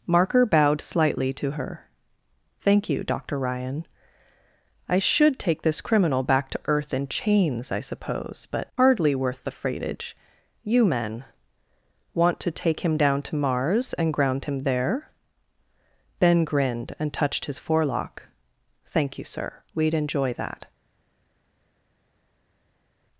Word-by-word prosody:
Marker 185 +9 +5
bowed 150 -6 +4
slightly 155 -5 +1
to 140 +1 -3
her. 145 -3 -7 0.7
"Thank 205 0 +3
you, 140 - 0
Doctor 145 - -3
Ryan. 130 +4 -4 1.0
I 180 - +3
should 300 +7 +4
take 165 -5 0
this 160 -1 +1
criminal 170 - +2
back 135 +1 +2
to - - -5
Earth 150 -1 0
in 135 +1 -1
chains, 150 - +1
I - - -1
suppose. - - -5
But - - -5
hardly 250 - +5
worth 130 -1 -3
the - - -4
freightage. - - -5 0.5
You 235 +2 +4
men. 120 - -1 0.9
Want 170 +1 +3
to 175 - -1
take 160 0 -1
him 160 -3 +1
down 140 -2 +3
to - - -6
Mars 145 - 0
and 165 -2 0
ground 135 -2 0
him 140 -2 -3
there?" 140 - -1 1.1
Ben 175 -2 +5
grinned 130 -6 -1
and 150 -1 -3
touched 145 -2 0
his 140 -2 -4
forelock. 160 -6 -1 0.6
"Thank 140 -3 -2
you, - - -7
sir. - - -6
We'd 155 0 +1
enjoy 145 -4 0
that." - - -7
150 Hz, 130 wpm, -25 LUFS, 135-175 Hz, 1.1 s, Marker